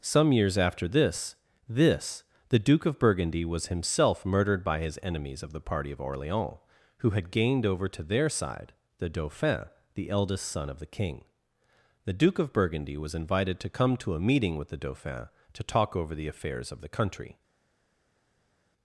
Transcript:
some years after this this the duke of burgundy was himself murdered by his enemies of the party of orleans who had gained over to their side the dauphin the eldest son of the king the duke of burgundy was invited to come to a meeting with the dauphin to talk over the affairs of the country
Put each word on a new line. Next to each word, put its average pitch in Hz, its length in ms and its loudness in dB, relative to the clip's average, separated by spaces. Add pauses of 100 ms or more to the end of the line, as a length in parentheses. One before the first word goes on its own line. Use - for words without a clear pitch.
some 151 300 4
years 101 240 4
after 90 300 2
this 110 480 0 (340)
this 123 540 2 (260)
the 120 100 6
duke 143 280 4
of 147 100 0
burgundy 85 480 4
was 82 220 -4
himself 95 580 0
murdered 98 380 2
by 80 160 0
his 80 240 -6
enemies 73 400 -6
of 76 100 -14
the 78 80 -10
party 73 300 -4
of 67 100 -10
orleans 69 560 -4 (400)
who 117 140 2
had 95 180 -2
gained 117 380 2
over 95 200 0
to - 140 -8
their 107 260 0
side 64 460 -6 (240)
the 87 120 -4
dauphin 80 560 -2 (280)
the 95 160 -6
eldest 98 380 0
son 73 220 -6
of 69 100 -10
the 80 80 -12
king 80 380 -6 (800)
the 98 80 -4
duke 160 260 4
of 156 120 -2
burgundy 78 460 0
was 76 160 -6
invited 90 460 0
to - 100 -8
come 127 280 2
to 90 180 -4
a 78 40 -2
meeting 101 380 2
with 71 120 -8
the 76 80 -8
dauphin 65 500 -8 (260)
to - 100 -10
talk - 320 0
over 80 200 -4
the 76 120 -6
affairs 65 440 -8
of 60 100 -14
the 73 80 -14
country - 480 -6 (1500)